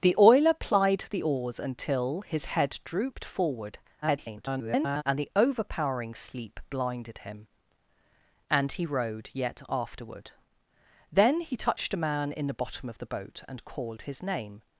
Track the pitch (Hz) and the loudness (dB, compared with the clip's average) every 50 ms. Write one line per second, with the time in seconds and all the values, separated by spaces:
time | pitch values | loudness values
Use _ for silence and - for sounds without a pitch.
0 | - 180 175 - 208 214 240 277 302 320 320 _ - - 226 196 196 196 196 190 | 6 6 8 10 10 10 10 10 6 4 2 _ 0 2 2 4 4 4 2 0
1 | - - - 185 - 160 143 131 123 123 120 - - 135 127 - - - 139 127 | -2 -6 -4 -2 0 0 0 0 -2 -4 -4 -4 -6 -4 -2 -2 0 0 0 0
2 | 123 127 147 185 208 - - 151 - - - - 143 143 - - _ - - 180 | 0 -2 -2 -4 -6 -4 -4 -4 -2 -2 0 0 0 0 -2 -10 _ -4 -4 -2
3 | 240 269 - - - - - - 180 156 131 113 107 104 - - _ _ _ _ | -2 -2 -6 -10 -14 -8 -2 0 0 0 0 -4 -8 -10 -10 -14 _ _ _ _
4 | - - 147 139 - 117 107 104 - 135 135 131 120 110 113 269 311 139 143 151 | 0 0 0 0 -2 -12 -12 -8 -6 -4 -4 -4 -2 0 0 0 2 0 -2 0
5 | 147 139 135 139 147 - _ 196 233 277 254 - - _ - - 156 139 131 123 | 0 0 0 0 -2 0 _ 2 2 4 2 -2 -4 _ -2 -2 0 0 0 -2
6 | 117 113 113 - - - - 127 117 104 _ - - - - 131 127 127 123 123 | -4 -4 -2 -2 -2 -2 -2 -6 -8 -8 _ -12 -10 -6 -4 -2 -2 -2 -2 -4
7 | 117 120 110 - - 107 104 104 107 _ _ _ _ _ _ _ _ _ _ _ | -8 -10 -12 -12 -12 -12 -12 -12 -16 _ _ _ _ _ _ _ _ _ _ _
8 | _ _ _ _ _ _ _ _ _ _ 151 143 139 139 - - 170 151 147 131 | _ _ _ _ _ _ _ _ _ _ 2 2 2 0 -2 -4 -2 0 0 0
9 | 120 113 110 110 113 - - 131 127 123 - - 131 - 135 131 117 - - - | 0 -2 -4 -8 -10 -8 -6 -4 -4 -4 -4 -8 -6 -4 -2 -2 -2 -4 -8 -14
10 | 120 110 110 - - - _ _ _ _ _ _ _ _ _ _ _ _ _ _ | -12 -12 -12 -14 -14 -16 _ _ _ _ _ _ _ _ _ _ _ _ _ _
11 | _ _ - 180 208 240 294 339 339 - 262 - - - - - - - - 170 | _ _ 4 6 6 6 4 2 -2 -4 -6 -2 0 0 0 0 -2 -2 -2 0
12 | 165 151 147 147 147 143 - - 143 139 131 - 127 - - - 131 123 113 - | 0 0 0 0 -2 -2 -2 -2 -2 -4 -2 -4 -6 -6 -6 -8 -8 -10 -10 -10
13 | 123 - 123 104 98 - _ - - - 131 123 - - - - 123 113 113 113 | -8 -6 -6 -6 -6 -8 _ -14 -12 -10 -12 -12 -12 -10 -8 -6 -6 -6 -8 -8
14 | - - 139 - 180 190 190 135 110 104 104 110 _ _ _ | -8 -6 -4 -4 -4 -2 -4 -4 -6 -8 -12 -16 _ _ _